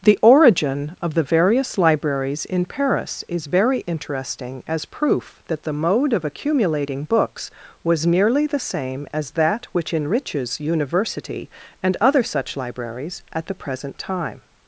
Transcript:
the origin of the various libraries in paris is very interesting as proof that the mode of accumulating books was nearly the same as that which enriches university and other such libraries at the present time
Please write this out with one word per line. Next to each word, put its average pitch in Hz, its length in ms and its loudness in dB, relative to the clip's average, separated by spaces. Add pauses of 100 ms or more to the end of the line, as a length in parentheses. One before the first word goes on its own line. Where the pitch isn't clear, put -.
the 214 200 6
origin 180 760 6
of 165 140 -4
the 160 80 2
various 185 560 2
libraries 147 680 2
in 180 200 0
paris 226 640 -2
is 175 180 -4
very 208 360 2
interesting 135 840 -6
as 160 200 -4
proof - 640 -2
that 156 160 -4
the 151 80 -2
mode 196 400 2
of 180 120 -2
accumulating 151 800 -2
books - 480 -2 (320)
was 160 240 2
nearly 220 400 4
the 285 140 -2
same 135 520 -6
as 151 200 -6
that 165 400 0
which 170 200 -2
enriches 151 680 -2
university 151 920 -2 (320)
and 185 180 0
other 262 220 4
such - 340 -4
libraries 123 760 -8
at 160 140 -6
the 185 120 -8
present 139 400 -8
time 147 440 -6 (240)